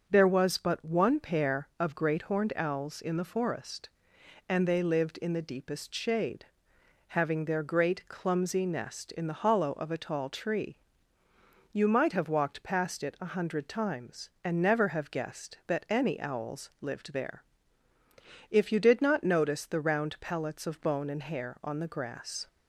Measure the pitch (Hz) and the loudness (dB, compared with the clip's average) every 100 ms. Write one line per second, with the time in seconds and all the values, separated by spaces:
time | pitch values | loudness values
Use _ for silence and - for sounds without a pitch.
0 | _ 202 190 185 185 - 180 170 160 170 | _ 6 8 6 4 2 -2 -2 0 2
1 | 208 294 - 165 139 135 - _ 170 - | 4 2 0 0 2 0 -6 _ -4 0
2 | 156 156 - 202 214 - 156 139 147 - | 0 0 -2 -2 -2 -2 -2 -4 -6 -8
3 | 160 165 180 220 233 - - - - _ | -4 -4 -4 -2 -2 -4 -10 -16 -16 _
4 | _ _ - - - 185 175 175 175 160 | _ _ -20 -20 -2 0 2 2 2 2
5 | 160 - 170 165 160 131 - 147 - - | 2 -2 -4 -4 -4 -10 -8 -10 -8 -6
6 | - 226 156 - - _ _ _ _ _ | -2 0 -2 -6 -18 _ _ _ _ _
7 | _ 170 160 156 156 156 151 165 170 190 | _ -2 0 0 0 -2 0 2 2 0
8 | _ - 190 180 180 190 185 156 107 - | _ -4 0 2 2 0 0 -4 -6 -12
9 | - - 165 156 214 214 147 - 156 165 | -12 -6 -6 0 2 4 2 -2 -6 -6
10 | - 151 131 - 214 214 - - _ _ | -4 -4 -4 -6 -4 -2 -4 -10 _ _
11 | _ _ _ _ _ _ _ 208 208 233 | _ _ _ _ _ _ _ 2 4 6
12 | 311 - 160 156 143 - - 185 180 - | 4 2 0 0 0 -4 -2 -2 -2 -4
13 | 143 - 175 185 170 156 143 226 214 127 | -8 -6 -8 -4 -2 -4 -4 -4 -2 -4
14 | 120 - - _ 180 170 185 233 202 156 | -8 -16 -18 _ -2 2 4 4 2 0
15 | 147 135 120 - - - - 170 - 220 | -4 -6 -6 -10 -18 -18 -4 -4 0 0
16 | 240 - 143 127 113 - - _ 143 135 | 2 0 -4 -6 -6 -10 -14 _ -6 -6
17 | - 139 - - _ _ _ _ _ _ | -6 -6 -6 -12 _ _ _ _ _ _
18 | _ - - - - 214 202 214 233 240 | _ -20 -20 -20 2 2 4 4 6 6
19 | 285 302 180 170 147 143 - 165 151 151 | 4 2 4 2 2 -2 -4 -2 0 0
20 | 151 - - 170 156 151 175 151 165 143 | -2 -8 -6 -4 -4 -6 -8 -2 -2 0
21 | 143 147 143 151 123 - 147 147 165 - | -2 -6 -6 -6 -6 -8 -8 -6 -6 -6
22 | 120 120 - - - _ | -8 -8 -12 -10 -12 _